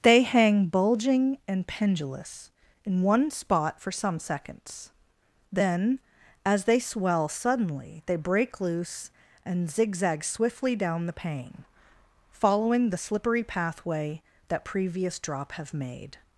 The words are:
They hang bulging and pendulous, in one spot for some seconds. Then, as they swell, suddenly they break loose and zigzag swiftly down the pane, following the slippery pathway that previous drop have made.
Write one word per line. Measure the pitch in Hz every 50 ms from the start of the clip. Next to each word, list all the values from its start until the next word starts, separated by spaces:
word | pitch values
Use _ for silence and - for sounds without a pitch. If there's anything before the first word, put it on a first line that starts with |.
| -
They | 233 233 247 254
hang | - - 240 226 214 208 208 196
bulging | 165 - 185 190 214 240 214 220 262 262 254 262 269 269 - _
and | - 196 185 180
pendulous, | - - - 214 202 190 156 147 135 131 131 135 - - - - - _ _ _ _ _ _ _
in | 208 185 185 180
one | 196 208 240 285 311
spot | - - - _ 196 165 151 156 - -
for | - 190
some | 185 - - 202 165
seconds. | 160 - - 160 139 _ - - - _ - - - - - _ _ _ _ _ _ _ _ _ _ _ _
Then, | - 175 196 185 175 175 196 233 269 262 _ _ _ _ - - _ _ _
as | 196 202 202 190
they | - 226 254
swell, | - - - 226 185 185 175 165 151
suddenly | 151 - - - 240 254 247 220 170 147 135 - - 160 160 _
they | - 180
break | 165 151 180 185 208 254 - - -
loose | 196 175 170 170 175 - - - - - _ _ _ _ _ _ _
and | - 175 180 175 160
zigzag | 147 - 226 214 190 170 196 180 156 151 -
swiftly | - - - 226 233 - - - 262 247
down | 202 196 170 165 170 170
the | 170 170
pane, | - - 170 151 139 143 - - - - _ _ _ _ _ _ _ _ _ _ _ _ _
following | - - - 202 202 208 220 233 240 247 247 220
the | 180
slippery | 180 - - 208 214 - 240 233 233 220
pathway | - - 185 170 165 151 - - 175 160 156 151 151 156 156 _ _ _ _ _
that | _ 170 156 -
previous | - - 196 190 185 170 185 185 180 - -
drop | - - 147 135 139 _ -
have | - 151 - -
made. | 147 135 123 123 123 - 135 - - _ _ _